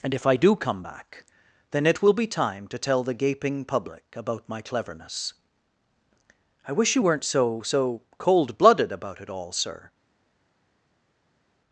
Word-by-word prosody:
And 135 - -3
if 130 0 -5
I 135 -1 +6
do 185 +11 +6
come 95 - -4
back, 85 -3 -16 0.5
then 145 +1 -1
it 165 +1 +4
will 205 0 +7
be 230 +1 -1
time 100 - -3
to 125 - -9
tell 130 -2 0
the 130 0 -4
gaping 140 +1 -2
public - - -5
about 115 -2 -7
my 110 0 -8
cleverness." 105 -9 -6 1.3
"I - - -10
wish 225 - +3
you 265 - +3
weren't 165 - +2
so, 120 -5 0
so 125 -2 -1 0.2
cold 175 -9 +2
blooded 225 +2 +7
about 100 -3 -10
it 100 - -16
all, 90 -3 -10
sir." - - -4
130 Hz, 160 wpm, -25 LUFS, 110-160 Hz, 1.3 s, will